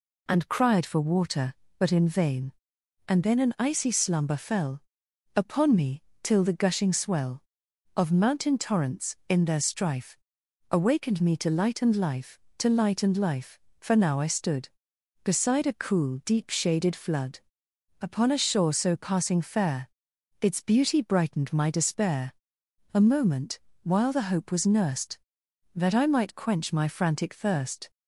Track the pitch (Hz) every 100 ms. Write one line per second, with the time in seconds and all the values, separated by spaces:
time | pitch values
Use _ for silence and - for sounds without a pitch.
0 | _ _ - 180 - - 254 202 - 160
1 | 151 180 175 147 131 - _ _ 185 175
2 | 170 190 156 131 131 _ _ _ _ _
3 | - 185 196 240 262 - 262 311 254 -
4 | - 165 147 147 - 214 139 139 _ _
5 | _ _ _ - 196 269 302 202 139 139
6 | _ _ - 208 185 170 190 - 196 170
7 | - 165 131 127 _ _ _ _ _ -
8 | 165 175 220 285 294 269 - 202 135 180
9 | - - _ 180 165 156 - - 180 131
10 | - - _ _ _ _ _ 180 190 311
11 | - 180 170 160 170 160 214 240 240 208
12 | 175 131 - - - - 233 233 214 190
13 | 196 190 190 135 - - _ _ - 220
14 | 175 139 151 - 185 139 - _ _ _
15 | _ _ - 180 254 269 302 - - 185
16 | 139 131 - 220 - - 180 165 175 170
17 | - 151 131 - _ _ _ _ _ _
18 | 185 - 247 285 - 220 165 151 185 170
19 | - 185 - 175 160 220 185 131 131 _
20 | _ _ _ _ 208 - - 226 277 311
21 | 233 190 160 151 139 151 151 165 - -
22 | 202 139 131 _ _ _ _ _ _ 202
23 | 214 285 226 135 143 - - - 170 190
24 | 247 277 190 180 - 180 196 214 170 131
25 | - - _ _ _ _ _ 175 180 220
26 | 294 277 202 - - 175 - 156 151 -
27 | 170 151 165 - 208 180 135 - - _